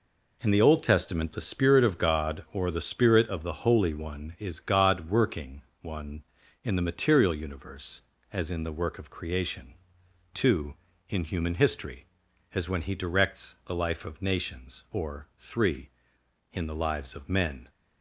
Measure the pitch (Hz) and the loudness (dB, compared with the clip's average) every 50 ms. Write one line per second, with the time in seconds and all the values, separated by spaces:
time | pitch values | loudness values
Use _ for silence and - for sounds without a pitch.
0 | _ _ _ _ _ _ _ _ - 107 101 101 107 143 160 160 - - 104 85 | _ _ _ _ _ _ _ _ 0 2 4 6 6 6 6 4 4 4 4 4
1 | - - 90 82 80 80 - - - - - - 135 135 139 135 123 110 90 - | 4 0 -2 -2 -2 -2 -4 -6 -6 -6 -2 2 4 6 6 6 6 4 2 2
2 | - 80 80 78 78 78 78 - - _ - 98 90 90 80 82 - - - - | 0 2 2 2 0 -2 -4 -6 -10 _ -4 -2 -2 -2 -2 -2 -2 -4 0 4
3 | 123 117 113 110 117 - 101 82 78 85 80 - - 120 120 113 98 85 78 76 | 4 6 6 6 4 2 -4 -6 -6 -6 -8 0 2 4 4 4 4 0 -2 -4
4 | 78 78 73 71 73 78 85 _ 107 95 80 - _ - 101 98 95 95 95 82 | -6 -8 -8 -8 -10 -12 -10 _ -8 -8 -8 -8 _ 0 2 4 4 4 2 0
5 | 80 80 98 117 110 95 - 82 73 65 67 69 _ _ _ _ - 82 80 76 | -2 0 2 2 2 2 0 -10 -10 -10 -14 -16 _ _ _ _ -10 -8 -8 -6
6 | 76 73 73 78 - _ _ _ _ _ _ _ _ 120 98 90 87 85 - - | -8 -8 -10 -12 -14 _ _ _ _ _ _ _ _ -2 0 0 0 -2 -2 -2
7 | - - 156 143 110 90 80 76 78 73 71 67 - - 69 69 - - - - | 2 4 4 6 6 4 2 -2 -6 -10 -10 -12 -16 -16 -14 -12 -12 -12 -14 -16
8 | _ _ _ _ _ _ - 98 82 78 87 82 80 80 78 80 87 82 - - | _ _ _ _ _ _ -6 -4 -4 -2 -4 -4 -4 -6 -4 -2 -4 -4 -4 -6
9 | 78 - - - 90 82 87 92 92 - - - - - - _ _ _ _ _ | -16 -14 -14 -10 -6 -2 -2 -2 -2 -2 -6 -8 -12 -18 -20 _ _ _ _ _
10 | _ _ _ _ _ _ _ - - 135 104 80 73 73 71 _ _ _ _ _ | _ _ _ _ _ _ _ 2 4 4 4 2 0 -6 -10 _ _ _ _ _
11 | _ _ 107 92 85 80 101 87 82 87 87 85 143 131 - - - 73 65 65 | _ _ -4 -2 -2 -2 -2 -2 0 0 2 2 2 2 2 -4 -10 -12 -12 -14
12 | - _ _ _ _ _ _ _ _ _ - 98 85 90 92 87 82 98 95 - | -20 _ _ _ _ _ _ _ _ _ -6 -4 -2 -2 -2 -2 -2 -4 -4 -4
13 | 92 85 85 95 98 - - - - - - _ _ - 90 87 85 85 85 - | -4 0 4 4 2 2 2 -10 -12 -12 -12 _ _ -6 -4 -2 0 -2 -2 -4
14 | - 90 80 - 95 95 95 90 - - - - 62 64 - - - _ - 104 | -6 -14 -10 -4 -2 0 0 0 -2 -6 -10 -12 -16 -16 -18 -18 -16 _ -6 -4
15 | 82 76 71 73 71 _ _ _ - - - 117 113 92 73 65 65 _ _ _ | -4 -4 -8 -10 -14 _ _ _ -20 -8 0 2 2 2 2 0 -10 _ _ _
16 | _ _ _ _ _ _ _ _ _ _ - 95 82 78 78 78 82 78 76 76 | _ _ _ _ _ _ _ _ _ _ -6 -6 -6 -4 -4 -2 -2 -2 -2 -4
17 | 71 - - 71 69 - 92 95 90 78 71 65 62 - _ _ _ _ _ _ | -6 -10 -12 -12 -8 -2 0 0 0 0 -4 -10 -16 -20 _ _ _ _ _ _